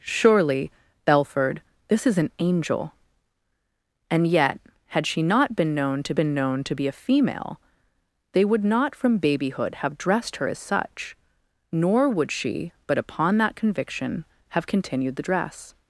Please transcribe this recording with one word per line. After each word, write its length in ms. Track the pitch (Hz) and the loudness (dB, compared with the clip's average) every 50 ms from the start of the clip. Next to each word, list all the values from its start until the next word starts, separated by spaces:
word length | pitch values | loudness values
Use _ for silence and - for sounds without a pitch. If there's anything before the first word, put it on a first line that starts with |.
| - | -10
Surely, 680 | - - - - 226 214 208 170 143 135 135 - - _ _ _ _ _ _ _ | -6 -4 4 6 6 6 6 4 2 0 -2 -2 -6 _ _ _ _ _ _ _
Belford, 560 | - 147 143 139 - - 139 135 135 - - _ _ _ _ _ | 4 4 4 4 2 0 0 0 0 -2 -6 _ _ _ _ _
this 200 | - 208 220 - | 0 0 2 2
is 100 | 262 202 | 2 2
an 140 | 180 151 - _ - | 2 0 0 _ -2
angel. 540 | 170 180 180 170 151 - - - - 160 _ _ _ _ _ _ _ _ _ _ _ _ _ _ _ _ _ _ _ _ _ _ _ _ | 0 0 0 0 0 -2 -2 -4 -4 -8 _ _ _ _ _ _ _ _ _ _ _ _ _ _ _ _ _ _ _ _ _ _ _ _
And 160 | 170 165 170 | 2 2 2
yet, 340 | 165 170 165 139 139 - - _ - _ _ _ | 4 4 4 2 2 0 -4 _ -20 _ _ _
had 180 | _ - 165 151 | _ -2 -2 -2
she 160 | - - 170 | 0 -2 0
not 340 | 160 165 202 247 285 - 220 | 0 2 4 2 2 0 0
been 200 | - 170 156 151 | -2 0 0 0
known 260 | 147 139 139 135 139 139 | 0 0 0 -2 -4 -4
to 120 | - 147 | -2 0
been 200 | 165 160 151 143 | 0 0 0 0
known 260 | 139 135 135 131 135 139 | 0 0 0 -2 -2 -4
to 120 | - 147 | -4 -4
be 120 | 131 139 | -4 -4
a 40 | 135 | -4
female, 680 | - - - - 262 294 269 135 - - - - - _ _ _ _ _ _ _ _ _ _ _ _ _ _ _ - | -6 -6 -2 0 2 2 2 0 -2 -6 -10 -12 -12 _ _ _ _ _ _ _ _ _ _ _ _ _ _ _ 2
they 120 | 185 202 | 2 4
would 180 | 202 226 220 202 | 4 2 2 2
not 320 | 202 220 233 277 294 - | 2 2 2 0 0 -2
from 220 | - - 247 233 | 0 0 2 2
babyhood 580 | 196 156 147 143 131 139 131 - - 120 92 - | 2 2 2 0 0 -2 -4 -4 -4 -4 -4 -4
have 220 | - - 139 147 | -4 -6 -6 -6
dressed 400 | - - 175 196 226 226 - - | -2 0 0 0 0 0 -6 -8
her 100 | - - | -4 -4
as 120 | - - - | -4 -4 -8
such, 580 | - - 202 - - - _ - - - - _ _ _ _ _ _ _ _ _ _ _ | -4 -2 -2 -2 -2 -6 _ -14 -14 -14 -14 _ _ _ _ _ _ _ _ _ _ _
nor 360 | - 160 165 180 208 247 277 | -2 0 2 2 2 2 2
would 240 | 285 226 165 139 - | 2 2 0 -2 -2
she, 400 | - - - 120 - - 160 170 _ _ _ | -4 -6 -4 -4 -4 -4 -8 -10 _ _ _
but 140 | - 143 131 | -2 -2 -2
upon 400 | - - - - 156 175 208 220 | -2 -6 -2 0 2 2 2 2
that 160 | 220 208 - | 0 0 -2
conviction, 680 | - - 220 180 - 131 - - - 131 127 - - 156 _ _ _ _ _ | -2 -2 -2 -2 -2 -6 -6 -8 -8 -6 -6 -6 -8 -10 _ _ _ _ _
have 180 | - 170 - | -4 -4 -2
continued 480 | - - 196 185 - - 131 131 131 127 | 0 -2 -2 -2 -2 -4 -2 -2 -2 -4
the 80 | - 143 | -6 -4
dress. 500 | - 185 180 160 160 - - - - - _ _ | -2 -2 -2 -2 -6 -10 -16 -20 -20 -20 _ _